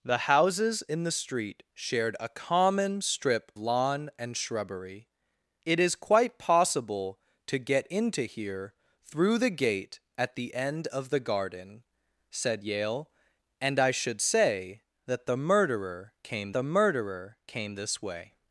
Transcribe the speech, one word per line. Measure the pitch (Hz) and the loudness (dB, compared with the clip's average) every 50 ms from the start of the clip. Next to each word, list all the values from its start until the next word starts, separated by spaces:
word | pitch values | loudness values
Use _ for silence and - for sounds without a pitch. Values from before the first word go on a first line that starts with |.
| _ | _
The | 120 123 117 | -2 -2 0
houses | - - 143 147 165 190 180 190 220 226 220 214 - - | 4 4 6 6 6 6 4 2 0 0 0 -4 -6 -6
in | 151 165 170 | -4 -2 -2
the | 170 | -2
street | 160 - - - 131 120 107 101 - - - _ _ | -2 -4 -6 -4 -4 -4 -4 -4 -6 -10 -20 _ _
shared | - - - 131 117 113 113 110 - | -12 -6 -2 0 0 0 0 -2 -4
a | 113 117 | -8 -8
common | _ - - - 170 180 185 190 196 196 196 196 196 202 | _ -12 -4 2 4 6 6 6 4 2 0 0 -2 -2
strip | 185 - - - - 139 117 110 _ - _ | -2 -4 -4 0 2 2 2 2 _ -6 _
lawn | 107 107 117 120 123 127 135 139 143 147 147 _ | -6 -2 0 2 2 2 0 -2 -4 -6 -12 _
and | - 120 120 117 | -10 -10 -6 -6
shrubbery. | - - - 120 107 104 95 98 92 92 92 95 101 110 _ _ _ _ _ _ _ _ _ _ _ _ | -6 -6 -4 -4 -4 -4 -4 -8 -10 -10 -12 -14 -16 -18 _ _ _ _ _ _ _ _ _ _ _ _
"It | 160 165 165 | 0 4 4
is | 180 175 - | 4 2 2
quite | _ - - 208 220 247 233 _ | _ 2 4 6 6 6 4 _
possible | _ - - 170 170 185 - - 143 120 104 104 98 95 95 98 _ _ _ _ _ _ | _ 2 4 6 6 6 4 2 -2 -2 -2 -4 -4 -4 -6 -8 _ _ _ _ _ _
to | - - | -4 -4
get | 135 120 127 139 135 - | -4 0 2 2 2 2
into | - 170 202 226 233 - - 120 | 0 -2 0 0 0 -2 -2 -4
here | 107 - 113 107 101 95 95 95 101 _ _ _ _ _ _ | -4 -6 -8 -6 -6 -6 -8 -10 -12 _ _ _ _ _ _
through | _ - - 147 180 208 233 233 | _ -10 0 2 2 2 4 4
the | 247 247 | 2 0
gate | 180 - 135 117 104 98 95 _ - - _ _ _ | 2 2 2 2 2 0 -4 _ -18 -20 _ _ _
at | - 123 - _ | -4 -4 -2 _
the | - 120 - - | -8 -8 -6 -4
end | 123 131 143 147 160 160 | -4 -4 -2 -4 -4 -6
of | - - 135 131 127 | -4 -4 -6 -2 0
the | 147 139 | -2 0
garden," | 120 117 107 98 98 95 90 90 92 98 104 117 _ _ _ _ _ _ _ _ _ _ | 2 2 0 0 0 -4 -8 -12 -14 -16 -18 -20 _ _ _ _ _ _ _ _ _ _
said | - - - 123 113 104 | -10 -4 -2 -2 -2 -2
Yale, | 101 107 104 104 104 107 113 135 156 _ _ _ _ _ _ _ _ _ _ _ | -2 -2 -2 0 0 -2 -2 -4 -8 _ _ _ _ _ _ _ _ _ _ _
"and | 135 139 139 135 | -4 0 2 4
I | 131 131 | 4 4
should | 127 - - 127 113 104 | 2 0 -4 -4 -2 -2
say | - - - 226 214 143 107 95 92 92 98 110 _ _ _ _ _ | 0 2 4 4 4 4 2 -2 -4 -8 -14 -18 _ _ _ _ _
that | - 127 - _ | -4 -4 -4 _
the | - 123 | -2 -2
murderer | 127 143 165 196 208 202 147 123 104 95 92 87 87 98 110 _ _ - | -2 2 4 4 4 4 2 0 -2 -4 -6 -8 -10 -14 -18 _ _ -12
came | - 123 107 101 101 | -8 -6 -6 -6 -2
the | 98 131 131 | -2 -2 -2
murderer | 143 165 196 214 208 156 127 107 98 95 90 92 101 - _ _ | 0 2 4 4 4 2 0 -4 -4 -6 -8 -10 -14 -18 _ _
came | - - 120 107 104 101 | -12 -8 -8 -6 -6 -6
this | 98 104 107 - - | -8 -6 -6 -6 -6
way." | - 98 87 85 87 - _ _ _ _ | -6 -8 -8 -8 -12 -16 _ _ _ _